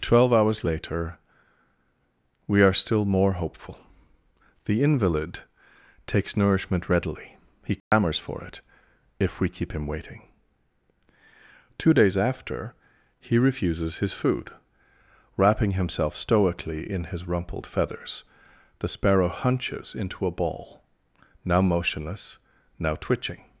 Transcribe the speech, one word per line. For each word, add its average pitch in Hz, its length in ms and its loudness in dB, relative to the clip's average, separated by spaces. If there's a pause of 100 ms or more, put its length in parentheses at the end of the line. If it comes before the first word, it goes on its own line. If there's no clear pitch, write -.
Twelve 123 320 4
hours 107 300 2
later, 82 560 -4 (1300)
we 101 160 6
are 95 100 6
still 107 320 0
more 98 280 4
hopeful; 85 440 -8 (880)
the 107 180 0
invalid 90 580 0 (680)
takes - 280 0
nourishment 95 540 0
readily; 85 480 -2 (260)
he 101 120 -2
clamors 98 420 0
for - 260 -8
it, - 180 -16 (580)
if - 200 -2
we 95 80 2
keep - 260 -6
him 78 120 -4
waiting. - 380 -10 (1500)
Two 160 160 4
days 101 240 4
after, 101 560 -4 (460)
he - 180 0
refuses 85 600 0
his 101 160 -2
food. 92 380 -2 (840)
Wrapping 101 340 4
himself 87 440 -2
stoically 90 760 0
in 90 140 -4
his 87 200 -8
rumpled 87 400 -4
feathers, - 580 -4 (560)
the - 80 -4
Sparrow 95 420 2
hunches - 680 -4
into 98 320 -4
a 90 40 0
ball, - 520 -6 (640)
now 90 160 4
motionless, 87 760 -2 (400)
now 78 180 -2
twitching. - 460 -4 (200)